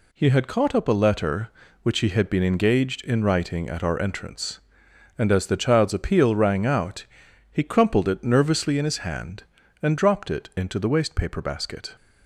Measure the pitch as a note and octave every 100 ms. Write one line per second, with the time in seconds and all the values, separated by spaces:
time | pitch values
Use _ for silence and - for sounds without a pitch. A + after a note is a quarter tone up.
0 | _ _ D3 C3+ B2 - C#4+ B3 - G#2
1 | G#2+ G2+ E2 E2 A2+ _ - _ A#2+ -
2 | G#2+ G2+ G2 F#2+ F#2 F2+ G#2 B2+ C3 -
3 | - A#2 G#2 F#2 E2+ E2+ D#2+ E2 F2 E2+
4 | G2 - - - - - _ _ _ _
5 | _ - G#2+ G2 - F#2+ - A#2 G#2 G2
6 | - G3 B2 G#2 G#2 G2 A2+ C3+ F2 -
7 | - - - _ _ - D3+ - A3+ A2
8 | F#2+ F#2 A2+ B2 D3 D#3 - C#3+ D3 -
9 | F2+ C2+ A#1+ G#2 _ _ _ _ D3+ D#3
10 | G3 G3+ - D#2 - - F#2 G2+ A2 D#3
11 | D3+ - E2+ - C#2+ C#2+ - D#2 - -
12 | _ _